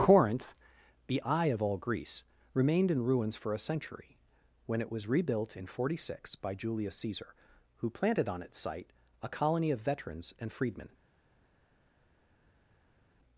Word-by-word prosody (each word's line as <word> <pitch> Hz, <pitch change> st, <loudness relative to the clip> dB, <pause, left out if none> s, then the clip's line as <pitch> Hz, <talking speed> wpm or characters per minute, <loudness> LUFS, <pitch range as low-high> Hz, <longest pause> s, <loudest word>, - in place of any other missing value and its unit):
Corinth, 180 Hz, -, +7 dB, 0.5 s
the 130 Hz, +1 st, 0 dB
"eye 155 Hz, +3 st, +3 dB
of 110 Hz, -, -3 dB
all 100 Hz, -2 st, +1 dB
Greece," 65 Hz, -7 st, -2 dB, 0.3 s
remained 160 Hz, +8 st, +5 dB
in 130 Hz, -8 st, +2 dB
ruins 120 Hz, -4 st, +2 dB
for 105 Hz, -2 st, -3 dB
a 110 Hz, -, +2 dB
century, 155 Hz, -1 st, -4 dB, 0.5 s
when 115 Hz, -, 0 dB
it 115 Hz, -, -3 dB
was 110 Hz, -1 st, -4 dB
rebuilt 120 Hz, -, +1 dB
in 95 Hz, -, -9 dB
forty 130 Hz, -, -2 dB
six -, -, -5 dB
by 95 Hz, -, -5 dB
Julius 110 Hz, 0 st, -2 dB
Caesar, 110 Hz, -4 st, -3 dB, 0.4 s
who 115 Hz, -, -3 dB
planted 210 Hz, -, +2 dB
on 90 Hz, 0 st, -5 dB
its 85 Hz, -, -3 dB
site -, -, -1 dB, 0.3 s
a -, -, -5 dB
colony 155 Hz, +1 st, +2 dB
of 125 Hz, -6 st, -2 dB
veterans 90 Hz, -, -3 dB
and 115 Hz, -1 st, -7 dB
freedmen. 125 Hz, -4 st, -3 dB
120 Hz, 150 wpm, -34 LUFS, 105-150 Hz, 0.5 s, Corinth